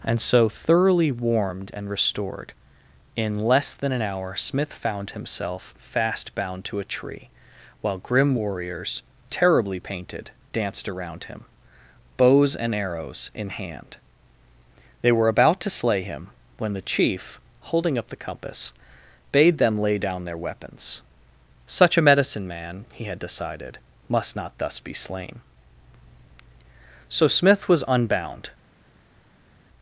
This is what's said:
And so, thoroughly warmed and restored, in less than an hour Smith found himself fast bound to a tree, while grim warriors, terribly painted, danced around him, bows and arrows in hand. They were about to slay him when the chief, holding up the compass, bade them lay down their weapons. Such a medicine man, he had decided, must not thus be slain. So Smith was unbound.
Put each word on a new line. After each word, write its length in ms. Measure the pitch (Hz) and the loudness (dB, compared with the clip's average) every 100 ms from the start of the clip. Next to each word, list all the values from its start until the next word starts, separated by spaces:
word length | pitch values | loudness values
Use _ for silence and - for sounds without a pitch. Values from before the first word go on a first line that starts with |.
And 160 | - 117 | 0 2
so, 300 | - 123 113 | 4 4 2
thoroughly 640 | - - 170 190 180 160 | 0 2 4 4 4 2
warmed 600 | 120 117 113 98 92 95 | 0 0 0 0 -4 -10
and 160 | 104 101 | -10 -6
restored, 640 | 101 - - 98 85 - - _ _ _ - _ | -2 -2 -2 -6 -6 -12 -18 _ _ _ -20 _
in 240 | - 110 104 | -4 -2 0
less 360 | 107 135 - | 2 2 0
than 160 | - 139 | -4 -4
an 100 | 127 | -2
hour 320 | 107 98 92 | -2 -4 -6
Smith 380 | 98 - 135 147 | -4 -2 -2 -4
found 380 | - 113 101 98 | -4 -4 -4 -8
himself 640 | 107 107 - 95 92 - - | -8 -6 -4 -4 -6 -12 -20
fast 560 | - 120 113 - - | -6 -2 0 -2 -6
bound 300 | - 95 92 | -4 -4 -6
to 140 | - 104 | -6 -6
a 60 | |
tree, 440 | 98 - 92 82 - _ - - - _ | -6 -8 -8 -12 -16 _ -20 -20 -20 _
while 180 | 107 95 | -4 -4
grim 360 | - 123 143 | 0 2 4
warriors, 720 | 123 104 92 87 85 90 - _ _ - | 2 0 -4 -6 -6 -6 -8 _ _ -10
terribly 500 | - 180 147 98 92 | 2 4 4 2 -4
painted, 520 | - 95 87 78 - _ _ | -6 -10 -8 -10 -12 _ _
danced 340 | 117 101 - - | -4 -2 -4 -6
around 380 | 92 87 82 | -6 -8 -10
him, 160 | - - - _ - - - - _ - | -12 -14 -16 _ -20 -20 -20 -20 _ 4
bows 380 | 127 139 143 | 8 8 6
and 180 | - 117 | 2 -2
arrows 560 | 104 98 85 71 - - | -2 -2 -4 -4 -4 -6
in 140 | - 101 | -6 -8
hand. 480 | - 90 71 - - _ _ _ _ _ _ _ _ - _ | -6 -8 -10 -14 -20 _ _ _ _ _ _ _ _ -20 _
They 100 | 120 | 4
were 180 | 117 113 | 4 4
about 300 | 110 131 185 | 6 4 4
to 80 | 196 | 0
slay 360 | - 123 101 | 0 2 0
him 260 | 92 71 90 - _ - | -2 -10 -12 -18 _ -6
when 160 | 110 | -4
the 60 | 98 | -4
chief, 600 | - - 156 95 - - - _ | -4 0 2 0 -8 -16 -20 _
holding 340 | - 165 170 127 | -2 0 0 -2
up 140 | - | -4
the 60 | - | -12
compass, 560 | - 92 - - - - - - - _ - | -10 -10 -8 -6 -6 -10 -20 -20 -20 _ 0
bade 260 | 139 165 156 | 4 4 6
them 200 | 120 107 | 2 4
lay 200 | 104 104 | 0 0
down 260 | 98 92 | -2 -4
their 120 | 90 82 | -6 -6
weapons. 640 | 82 - - - - - _ _ _ _ _ _ - | -6 -8 -16 -10 -8 -8 _ _ _ _ _ _ -2
Such 300 | - 175 - | 4 4 6
a 60 | |
medicine 440 | 151 143 135 110 95 | 6 6 2 -4 -6
man, 380 | 85 85 90 113 | -8 -8 -10 -14
he 120 | - | -12
had 140 | 107 87 | -8 -6
decided, 600 | 87 - 80 78 67 - _ _ _ | -4 -4 -4 -8 -12 -14 _ _ _
must 280 | 117 - 104 | -2 0 -6
not 160 | 87 - | -8 -6
thus 200 | 76 - | -4 -4
be 140 | - | -4
slain. 460 | 73 - 95 92 120 _ _ _ - - - - - - - - - - - - - - | -4 -4 -6 -8 -14 _ _ _ -20 -20 -20 -20 -20 -20 -20 -20 -20 -20 -20 -20 -20 -8
So 180 | - 143 | 2 4
Smith 400 | - 180 202 - | 6 6 4 4
was 160 | 170 135 | 2 4
unbound. 600 | 127 113 98 80 - - - _ _ _ _ _ _ _ _ _ _ _ _ | 2 2 0 -2 -10 -16 -18 _ _ _ _ _ _ _ _ _ _ _ _